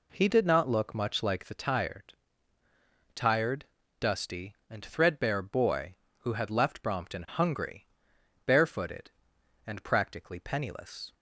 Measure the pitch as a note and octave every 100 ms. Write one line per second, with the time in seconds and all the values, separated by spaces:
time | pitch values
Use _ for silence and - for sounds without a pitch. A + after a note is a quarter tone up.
0 | _ - G3 A3+ F3+ E3 D3 A2 G#2+ A2
1 | G#2 - G#2 F#2+ - - - B2+ F2+ G2+
2 | - _ _ _ _ _ _ _ _ _
3 | _ - A#2 A2+ A2+ C#3 - _ _ _
4 | A2 G2 - F2+ F#2+ _ _ A2 - -
5 | E3+ D3+ A#2 G2+ F#2+ B2+ A#2 C#2+ D2 -
6 | _ _ B2 A2 A2 G#2+ C#3+ - A2+ F#2+
7 | F2 F2+ E2+ - F3 C#3+ E2 - _ _
8 | _ _ _ _ - C#3 D#3+ - E2+ E2
9 | - _ _ _ _ _ - G#2 - A2
10 | G2 F2 - F2 - C#3+ B2 - - -
11 | - _